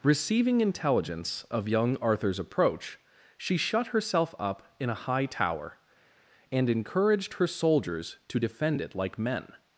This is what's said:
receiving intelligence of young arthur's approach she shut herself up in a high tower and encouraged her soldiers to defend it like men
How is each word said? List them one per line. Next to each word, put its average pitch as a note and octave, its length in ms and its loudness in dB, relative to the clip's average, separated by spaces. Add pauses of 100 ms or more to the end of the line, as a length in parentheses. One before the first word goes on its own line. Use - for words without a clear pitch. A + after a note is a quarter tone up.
receiving A#3 580 4
intelligence G2+ 800 0
of A2 240 -4
young A2+ 300 2
arthur's G#2+ 420 0
approach F#2+ 580 -2 (400)
she - 180 -2
shut A3+ 320 -2
herself F#3 520 0
up - 400 -6
in B2+ 100 -2
a A2+ 140 -6
high C3 240 0
tower E2 500 -2 (720)
and C3 200 2
encouraged F#3+ 640 0
her F3+ 140 2
soldiers G2 720 0 (100)
to A#2+ 120 0
defend C#3+ 420 0
it E2 160 -6
like F#2+ 220 -2
men A2+ 380 -4 (220)